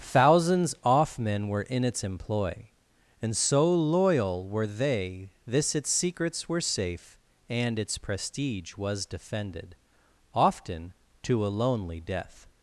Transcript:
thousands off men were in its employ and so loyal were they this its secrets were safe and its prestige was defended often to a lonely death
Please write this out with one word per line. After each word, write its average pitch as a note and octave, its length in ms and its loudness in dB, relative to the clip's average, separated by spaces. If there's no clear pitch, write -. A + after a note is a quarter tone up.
thousands E3 800 4
off C#3 340 4
men G#2 300 -2
were G#2 140 0
in B2 240 -2
its B2 180 -2
employ G2 680 -4
and A2+ 160 -2
so D#3 360 4
loyal D3+ 720 2
were G#2+ 200 -2
they G2+ 640 -4
this C3+ 280 0
its D3+ 140 -2
secrets - 600 -2
were E3+ 100 0
safe F2+ 580 -4
and A#2+ 320 -2
its - 180 -4
prestige G#2 800 -6
was G2 300 -4
defended F#2 720 -8
often F#2+ 600 0
to A2+ 220 2
a G2+ 40 0
lonely G2+ 520 -2
death - 480 -8